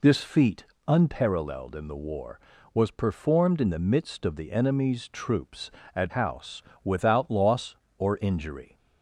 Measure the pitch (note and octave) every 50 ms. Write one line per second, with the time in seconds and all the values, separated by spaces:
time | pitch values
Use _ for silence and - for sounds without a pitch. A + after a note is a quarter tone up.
0 | - D3 C#3 - - - - D#3+ C#3 A2+ F#2 - - _ _ _ _ - D3+ E3+
1 | F3 C#3+ - - B2+ G#2+ F#2 E2+ D#2 C#2+ C2+ C2 B1+ - - D#2 D2+ D2+ D2 C#2+
2 | D2 D2+ D2+ C#2+ B1 A#1+ - - _ _ - - - _ _ A2+ A2+ - _ -
3 | - A2 - - - D3+ D#3 E3 F3 F3+ F3+ D3+ C3 G2 D#2+ D#2+ F2 F#2+ A#2 D3+
4 | - - - - - F#2+ D#2 D#2+ D#2+ - - A2 B2 C3+ C#3 C#3 C3+ C3 B2+ A#2+
5 | - - - - - - A#2 F2 C2 _ - - - - - - - - _ F#2
6 | F#2 F2 - B2+ A2+ E2+ B1 - - - - - _ - - _ _ G2 F#2+ F2+
7 | - A2+ A2 B2 F3 - A2+ G2+ G2 G#2 A#2+ B2+ - - - _ _ _ _ _
8 | F#2+ G2 G#2 - A2 G2 F#2 D#2+ D2+ D#2 C#2+ C2+ A#1+ _ _ _ _ _ _ _